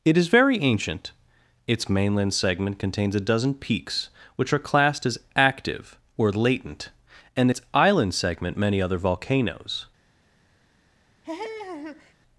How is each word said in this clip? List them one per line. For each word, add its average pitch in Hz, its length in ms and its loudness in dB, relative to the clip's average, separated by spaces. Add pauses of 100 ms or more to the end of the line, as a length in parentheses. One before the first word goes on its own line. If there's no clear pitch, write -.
It 160 140 6
is 170 120 4
very 254 320 6
ancient. 104 500 0 (560)
Its 113 220 -2
mainland 101 440 0
segment 98 460 -2
contains 101 360 -2
a 104 40 2
dozen 113 340 0
peaks, - 560 -6 (280)
which 131 160 0
are 143 60 0
classed 143 460 0
as 120 120 -2 (180)
active - 640 -2 (160)
or 104 160 2
latent, 110 580 -2 (460)
and 127 140 4
its 123 140 2 (120)
island 147 400 4
segment 87 440 -4
many 101 240 0
other 92 180 -2
volcanoes. 95 880 -2 (2500)